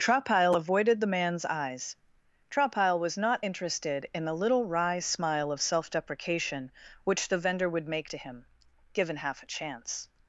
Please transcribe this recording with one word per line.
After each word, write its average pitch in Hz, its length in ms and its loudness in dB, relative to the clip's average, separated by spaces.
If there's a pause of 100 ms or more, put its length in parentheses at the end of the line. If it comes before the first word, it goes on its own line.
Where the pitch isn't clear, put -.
Tropile 202 540 4
avoided 202 440 4
the 214 60 2
man's 175 400 0
eyes. 135 500 -4 (540)
Tropile 196 500 2
was 170 200 -2
not 226 220 2
interested 165 720 -4
in 165 80 -2
the 160 100 -2
little 233 320 2
wry 175 360 0
smile 151 500 0
of 143 100 -4
self - 300 0
deprecation 156 800 -4 (320)
which 190 240 0
the 190 100 0
vendor 180 320 0
would 165 200 -2
make 160 200 -4
to 143 100 -10
him, 123 280 -14 (480)
given 165 220 0
half 143 300 -6
a - 20 -20
chance. - 600 -10 (200)